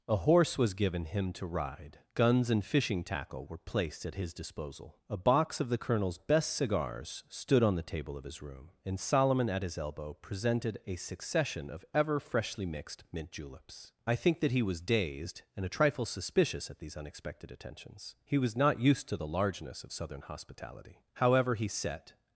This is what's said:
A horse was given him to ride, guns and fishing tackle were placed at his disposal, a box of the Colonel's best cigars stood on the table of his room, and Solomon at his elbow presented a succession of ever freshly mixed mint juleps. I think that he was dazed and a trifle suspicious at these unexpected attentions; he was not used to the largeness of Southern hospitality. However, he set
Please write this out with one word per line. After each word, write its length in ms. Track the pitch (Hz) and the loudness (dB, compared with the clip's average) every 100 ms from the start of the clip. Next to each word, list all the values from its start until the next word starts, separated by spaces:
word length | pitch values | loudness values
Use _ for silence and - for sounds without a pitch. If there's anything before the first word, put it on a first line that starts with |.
| - | 0
A 80 | |
horse 420 | 104 110 175 165 - | 2 6 6 6 4
was 160 | 113 | 2
given 320 | 98 101 85 | 4 2 2
him 260 | 80 101 92 | -2 -2 -2
to 120 | 87 | -4
ride, 540 | 90 82 71 69 73 - _ | -4 -2 -4 -6 -16 -18 _
guns 340 | - 117 123 120 | 4 6 6 6
and 160 | 110 | 2
fishing 380 | - 147 - 95 | 4 0 2 -2
tackle 420 | 85 80 67 69 | -2 -4 -4 -10
were 140 | 69 85 | -10 -12
placed 440 | - 113 82 - | -4 -2 -2 -4
at 120 | 87 | -8
his 180 | 92 87 | -4 -6
disposal, 680 | - 82 - 73 - - - _ | -6 -10 -8 -8 -10 -16 -18 _
a 100 | 98 | 2
box 420 | 120 139 156 - | 4 4 4 -2
of 100 | 127 | -2
the 80 | 120 | -2
Colonel's 400 | - 113 95 87 | 2 2 2 -2
best 380 | - 156 - | 2 2 2
cigars 680 | - 123 95 67 57 65 - _ | -2 0 2 0 -6 -10 -14 _
stood 320 | - - 131 | -16 4 6
on 140 | 110 | 6
the 80 | 90 | 4
table 340 | - 80 73 71 | -2 -6 -6 -8
of 60 | |
his 180 | 69 - | -10 -12
room, 300 | 73 67 76 _ | -14 -14 -18 _
and 160 | 98 95 | -6 -4
Solomon 480 | - 139 135 131 117 | 2 4 4 4 2
at 140 | 95 | 0
his 160 | 92 82 | -2 -4
elbow 380 | 76 76 76 | -6 -6 -10
presented 680 | 73 - 95 117 117 113 101 - | -10 -8 -2 0 2 -2 -6 -8
a 80 | |
succession 760 | 90 - 92 - 165 143 82 71 | -8 -8 -10 -2 -2 -2 -4 -8
of 160 | 78 - | -10 -4
ever 260 | 147 151 147 | 0 2 0
freshly 460 | - 120 - - | 0 -2 -2 -4
mixed 380 | 92 76 - - - | -4 -4 -8 -16 -10
mint 180 | 82 78 | -8 -8
juleps. 640 | - 71 65 - - - _ - | -10 -12 -14 -20 -20 -20 _ -2
I 80 | |
think 240 | 120 180 165 | 2 2 2
that 140 | 147 | 0
he 100 | 127 | 2
was 180 | 101 85 | 0 -2
dazed 600 | 87 113 82 69 85 - _ | 0 2 2 -4 -10 -12 _
and 80 | - | -6
a 120 | 92 | -6
trifle 320 | - 151 - 117 | 2 2 2 -6
suspicious 640 | - - - 165 73 - | -6 0 2 2 -2 -10
at 80 | 73 | -10
these 180 | 78 80 | -12 -10
unexpected 540 | 73 - - 71 67 | -12 -10 -12 -10 -14
attentions; 640 | 65 - - - 104 - - | -14 -14 -14 -18 -16 -18 -18
he 140 | _ 143 | _ 0
was 160 | 123 | 0
not 240 | 113 143 - | 2 2 4
used 280 | 127 139 - | 4 4 0
to 80 | 90 | -6
the 100 | 78 | -2
largeness 560 | 85 101 87 71 - | 0 0 -2 -10 -12
of 80 | 73 | -12
Southern 300 | - 78 69 | -10 -8 -8
hospitality. 840 | - 73 - - - - - - _ | -10 -12 -12 -14 -12 -12 -18 -20 _
However, 400 | - 123 131 123 | 2 4 4 4
he 140 | 107 107 | 0 -2
set 480 | - 87 76 - _ _ | -2 -4 -6 -12 _ _